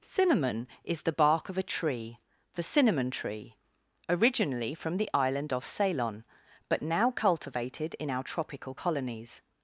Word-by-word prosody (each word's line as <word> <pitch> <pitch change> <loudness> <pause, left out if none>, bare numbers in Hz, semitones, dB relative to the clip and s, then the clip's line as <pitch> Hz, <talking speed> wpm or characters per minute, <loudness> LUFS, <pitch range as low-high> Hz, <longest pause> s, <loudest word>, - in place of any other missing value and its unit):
Cinnamon 145 - +2 0.2
is 170 -2 -3
the 165 - +2
bark 155 +1 +4
of 190 0 -5
a - - +2
tree, 120 -10 -3 0.3
the 170 - -3
cinnamon 170 - +4
tree, 110 -2 -6 0.5
originally 165 - +3
from 165 +3 -4
the 215 0 0
island 140 +1 +1
of 125 +1 -1
Ceylon, 120 - 0 0.5
but - - +1
now 170 +10 +3
cultivated 155 - -1
in 150 -3 -4
our 130 0 -1
tropical 140 -4 -6
colonies. 130 -7 -2
150 Hz, 145 wpm, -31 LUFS, 125-175 Hz, 0.5 s, bark